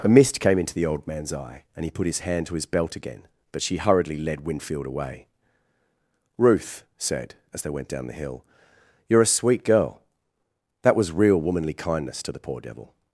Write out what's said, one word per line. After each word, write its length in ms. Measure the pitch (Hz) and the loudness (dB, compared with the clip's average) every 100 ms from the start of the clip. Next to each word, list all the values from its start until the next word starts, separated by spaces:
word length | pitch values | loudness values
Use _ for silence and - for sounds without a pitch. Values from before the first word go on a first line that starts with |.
A 60 | 104 | 10
mist 300 | 123 131 - | 8 8 4
came 180 | 98 95 | 2 2
into 160 | 82 | 0
the 120 | 90 | -4
old 200 | 82 76 | -4 -4
man's 260 | - 78 76 | -6 -10 -8
eye, 320 | 76 62 64 _ | -10 -12 -18 _
and 100 | - | -10
he 60 | 80 | -8
put 160 | - 87 | -4 -4
his 120 | 78 | -4
hand 280 | 90 87 82 | -4 -4 -4
to 80 | |
his 100 | 85 | -8
belt 320 | - 87 82 - | -4 -2 -2 -6
again, 280 | 69 60 _ _ _ | -14 -14 _ _ _
but 100 | - | -10
she 140 | - 87 | -6 -2
hurriedly 400 | 104 92 80 76 | 2 2 2 -4
led 300 | 78 73 73 | -6 -6 -6
Winfield 400 | 76 - 76 65 | -8 -6 -8 -6
away. 420 | 67 67 - _ _ _ _ _ _ _ _ _ _ _ - | -8 -8 -12 _ _ _ _ _ _ _ _ _ _ _ 2
"Ruth," 460 | 120 104 - - _ _ | 4 4 -2 -18 _ _
said, 360 | - 69 60 - _ | -8 -8 -8 -20 _
as 100 | - | -12
they 80 | 80 | -8
went 200 | 71 67 | -10 -8
down 160 | 67 62 | -10 -10
the 80 | |
hill, 320 | 67 71 64 _ _ _ _ _ _ _ | -10 -12 -12 _ _ _ _ _ _ _
"you're 100 | 113 | 4
a 60 | 113 | 4
sweet 380 | - 117 123 | 2 0 0
girl. 380 | - 110 69 - _ _ _ _ _ _ _ _ | 4 4 2 -6 _ _ _ _ _ _ _ _
That 120 | 127 113 | 2 2
was 160 | 90 | 0
real 240 | 80 104 92 | 4 4 4
womanly 320 | 80 87 78 | 2 -2 -4
kindness 480 | 76 87 80 67 - | -6 -4 -4 -6 -10
to 100 | - | -12
the 80 | 64 | -12
poor 220 | - 64 | -12 -12
devil." 320 | 58 57 52 _ _ | -12 -16 -20 _ _